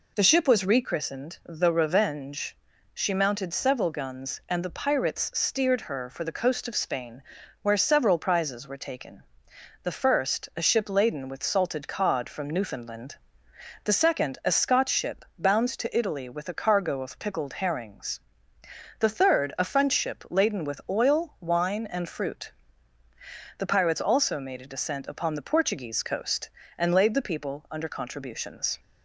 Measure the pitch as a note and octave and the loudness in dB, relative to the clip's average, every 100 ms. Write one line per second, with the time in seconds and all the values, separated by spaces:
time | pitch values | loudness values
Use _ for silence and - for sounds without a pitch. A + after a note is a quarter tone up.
0 | _ - F#3+ E4+ - A3 F#3 A#3+ B3 D#3+ | _ 2 6 6 6 4 6 2 2 -4
1 | - C3+ D3 - - D#3 F3 E3 D#3 F3+ | -2 -8 -8 -12 -12 2 4 4 4 4
2 | G3 D3 C3+ C#3+ - _ _ _ _ - | 2 -2 -8 -8 -10 _ _ _ _ -6
3 | - F#3+ G3 G3+ F3+ - C4 C4+ F3+ D3+ | -2 2 2 0 -4 0 2 2 0 -2
4 | C3+ C3 C3 - _ F3 F3 - C#4 C#4+ | -6 -6 -10 -10 _ -4 -4 -4 0 2
5 | F3 - - - - - C4 B3+ - C3+ | 0 -2 -6 -4 -4 0 0 0 -2 -6
6 | B2 - E3 - A#3+ B3+ - - - C#3 | -6 -4 -6 0 0 0 -4 -6 -4 -6
7 | B2 B2 - - - _ G3+ G3+ - D4+ | -6 -16 -18 -20 -20 _ 0 2 4 4
8 | A#3+ E3+ - F3 D3+ A#2+ C#3 C3+ - B2+ | 4 2 2 0 0 -6 -10 -10 -8 -10
9 | - G2+ - - _ - - - F3+ - | -12 -16 -20 -20 _ -20 -20 -8 -8 0
10 | C4 F#3+ C3 - - - - A3+ G#3 G3 | 2 4 0 -6 -6 -2 2 2 2 2
11 | A3 D#3 C3+ C3 - G3 F#3 D3+ C#3+ - | 2 0 -6 -6 -2 0 0 -2 -6 0
12 | F#3 C3 B2+ - C#3+ E3+ G3 B2+ A#2 A2+ | 2 2 -2 -6 -2 0 0 -4 -6 -10
13 | B2+ - _ _ - - - - - G3+ | -12 -14 _ _ -20 -20 -18 -6 -2 2
14 | E4 D#4+ C#3+ C3 - - - B3+ C4 - | 2 4 -2 0 0 0 4 2 4 0
15 | C3 - - - F3+ G#3+ B3 - - A#3 | -2 -6 -16 -2 2 4 2 -2 -2 0
16 | A3 C#3+ B2+ C#3+ E3 D#3+ - G3+ F3 C3+ | 0 -4 -6 -8 -8 -2 4 4 2 -2
17 | C3 - G#3+ E3+ C#3 - F#3+ C#3+ A2 G2+ | -4 -6 -4 -4 -4 -2 -2 -2 -6 -12
18 | - - _ _ _ _ - - - - | -10 -10 _ _ _ _ -20 -20 -20 0
19 | A3 - F#4+ F#3+ C#3+ - F3+ C#4 C#4 - | 0 4 4 6 2 -2 2 2 2 0
20 | - A2 - F#3 G#3+ G#3 D3 C#3+ - G3+ | -2 -8 -2 2 2 2 -4 -4 -2 2
21 | B3+ D4+ E4+ _ E3 E3+ F3+ G#3+ A#3 F3+ | 4 4 0 _ 0 2 2 -2 -4 -4
22 | F3 - F#3 - - _ _ _ _ _ | -6 -4 -4 -4 -14 _ _ _ _ _
23 | _ _ - - - - F#3+ G3+ F3 D#3+ | _ _ -18 -18 -18 -6 0 2 2 0
24 | - C4+ - D3+ C3+ B2+ C3 C3 - C#3 | 2 2 2 -4 -6 -10 -10 -8 -4 -4
25 | C3+ - E3 D3+ - D#4+ - D3+ A#2+ A2 | -6 -4 -2 -2 0 2 2 -4 -4 -6
26 | - A#2 - - - - - - F3 F3 | -4 -4 -4 -6 -6 -18 -20 -2 4 4
27 | G#3+ A#3+ - D#3 C#3 D3 _ D#3 D#3 - | 4 2 -2 -4 -4 -8 _ -8 -6 -6
28 | B2 D3 C3 A2 - - - - _ _ | -8 -8 -8 -8 -10 -6 -6 -6 _ _